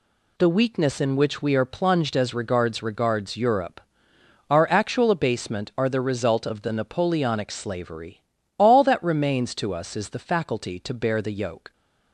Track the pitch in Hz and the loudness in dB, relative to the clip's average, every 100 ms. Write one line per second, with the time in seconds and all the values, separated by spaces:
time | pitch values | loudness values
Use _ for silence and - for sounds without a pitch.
0 | _ _ _ _ 175 175 233 - 147 - | _ _ _ _ 2 4 0 2 0 0
1 | 139 135 143 - 147 135 127 - 185 180 | 0 2 0 0 0 2 0 0 2 2
2 | 147 139 123 120 113 123 117 110 110 104 | 2 0 -2 -4 0 2 2 -2 -8 -2
3 | 117 107 98 104 123 104 85 - _ _ | 0 0 -4 -2 0 0 -4 -14 _ _
4 | _ _ _ _ _ 147 160 180 220 - | _ _ _ _ _ 2 4 2 2 0
5 | 233 185 135 120 - 110 104 - 131 131 | 2 2 0 0 -4 -6 -6 -2 -2 0
6 | 131 123 120 113 117 107 113 110 107 - | -2 0 2 2 -2 -6 -4 -4 -4 -2
7 | 175 165 127 110 98 - 107 92 85 82 | -2 0 0 -2 -6 -8 -8 -8 -10 -12
8 | 82 - _ _ _ - 208 262 269 247 | -14 -18 _ _ _ 4 6 8 6 0
9 | 170 156 143 131 123 - 107 85 90 107 | 0 0 0 0 -2 -4 -6 -6 -8 -8
10 | 101 117 - 170 - 110 - 92 - 123 | -8 -10 -4 -4 -2 -6 -6 -10 -8 -4
11 | 117 110 107 101 95 98 - _ _ _ | -2 -2 -4 -6 -8 -8 -20 _ _ _
12 | _ | _